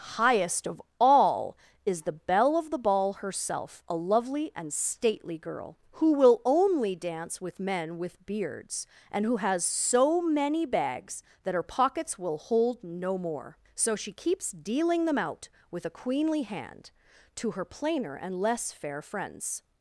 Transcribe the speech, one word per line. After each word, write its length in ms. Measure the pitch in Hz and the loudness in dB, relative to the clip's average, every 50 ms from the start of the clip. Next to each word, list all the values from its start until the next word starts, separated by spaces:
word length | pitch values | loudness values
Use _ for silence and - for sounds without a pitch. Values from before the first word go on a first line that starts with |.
Highest 640 | - - - - 220 254 254 208 175 170 - - - | -16 -10 -2 2 4 4 4 4 2 0 -2 -4 -4
of 160 | 170 165 156 - _ _ _ | -6 -8 -8 -14 _ _ _
all 560 | 240 262 285 269 214 175 127 101 107 95 - _ - _ _ _ _ | 6 8 8 8 8 6 4 0 -4 -6 -10 _ -20 _ _ _ _
is 160 | 208 180 165 | -2 -2 -2
the 100 | - 180 | -4 -6
belle 460 | 151 160 _ - 185 202 240 285 311 | -8 -6 _ 2 4 6 6 6 4
of 140 | 330 320 302 | 2 0 -2
the 80 | 320 262 | -6 0
ball 340 | 233 208 196 196 190 196 196 | 2 2 2 4 2 0 -2
herself, 720 | - - 196 180 - - - 160 147 - 160 - - _ | -4 -8 -6 -6 -4 -4 -4 -4 -6 -6 -10 -14 -20 _
a 80 | - 170 | -6 -4
lovely 560 | 165 170 180 208 233 240 254 269 294 302 - _ | -4 0 2 2 2 2 0 -4 -4 -4 -6 _
and 180 | 170 165 151 - | -10 -8 -6 -4
stately 640 | - - - - _ - 226 214 - - - 165 | -4 -2 -4 -4 _ 0 0 0 0 -8 -10 -10
girl, 400 | 160 - 170 156 - - - 165 _ _ _ - | -8 -8 -10 -10 -8 -10 -12 -16 _ _ _ -2
who 200 | - 311 320 302 | 2 4 4 6
will 280 | 277 269 247 240 240 - | 8 8 8 8 6 4
only 500 | 247 277 339 381 403 370 294 233 196 185 | 2 4 6 6 4 4 2 0 -2 -2
dance 460 | 165 - 175 165 160 165 - - - | -4 -6 -6 -6 -6 -8 -8 -10 -8
with 180 | 185 170 - - | -8 -10 -8 -4
men 400 | 190 196 196 180 160 160 170 165 | -4 -2 -2 -2 -4 -4 -6 -6
with 260 | 175 175 - _ _ | -8 -8 -8 _ _
beards, 640 | - 202 220 190 147 110 110 - _ - - - _ _ - _ _ | -8 -4 -4 -4 -4 -6 -10 -12 _ -10 -10 -10 _ _ -20 _ _
and 140 | - 208 | -4 -2
who 140 | 208 220 247 | 0 0 0
has 280 | 196 220 202 190 180 - | 0 0 0 0 0 -2
so 560 | - - - - - - 247 262 302 330 359 | -2 -2 -2 -2 2 4 4 4 4 4 2
many 460 | 349 330 302 294 285 285 302 330 330 | 2 0 0 0 0 0 0 -2 -2
bags 560 | 262 - 175 143 131 123 - 190 - - - _ _ _ _ _ | 0 0 0 0 -2 -4 -8 -10 -14 -16 -16 _ _ _ _ _
that 100 | 190 180 | -4 -2
her 80 | 175 | -2
pockets 560 | 165 - - - 247 269 - 330 311 - - - | -4 -4 0 2 2 2 2 -4 -6 -6 -8 -6
will 180 | 180 175 151 | -4 -4 -4
hold 460 | 151 - - 233 226 233 240 247 240 | -6 -2 0 2 4 4 2 0 -4
no 340 | - 170 170 180 180 185 190 | -10 -12 -10 -6 -4 -4 -4
more; 400 | 185 180 170 156 131 117 131 131 _ _ _ _ | -2 -4 -4 -6 -6 -8 -12 -18 _ _ _ _
so 200 | - - 233 214 | -2 -2 -2 -2
she 180 | 202 - 208 | -4 -6 -12
keeps 380 | 185 - - 330 381 - - - | -12 -6 -2 -2 -2 -2 -4 -12
dealing 560 | - 165 147 196 233 285 330 339 339 339 330 | -12 -10 -6 -4 -2 0 2 2 2 2 2
them 100 | 330 294 | 0 0
out 320 | 233 180 151 123 _ - - _ _ _ _ | 0 0 -2 -6 _ -14 -20 _ _ _ _
with 160 | - 175 - | -10 -8 -8
a 100 | - _ | -8 _
queenly 460 | - - 254 254 285 311 320 311 302 | -6 -6 -2 -2 0 0 0 0 -2
hand, 480 | 254 202 208 156 113 - - - - - _ _ _ _ _ - _ _ _ | -4 -6 -8 -10 -10 -12 -16 -18 -20 -20 _ _ _ _ _ -20 _ _ _
to 160 | - - 220 | -6 -6 -4
her 120 | 180 190 170 | -4 -4 -10
plainer 500 | _ - - 285 302 339 285 220 143 135 | _ -10 -6 -4 -2 -2 -2 -4 -6 -8
and 240 | - - 185 185 180 | -10 -8 -8 -4 -2
less 340 | 196 220 240 233 - - | -2 -2 -2 -2 -6 -10
fair 280 | - - - 147 143 147 | -10 -10 -10 -8 -8 -8
friends. 600 | - - - 196 160 95 73 - - - - - _ _ _ _ | -10 -8 -8 -8 -8 -8 -10 -10 -10 -10 -10 -10 _ _ _ _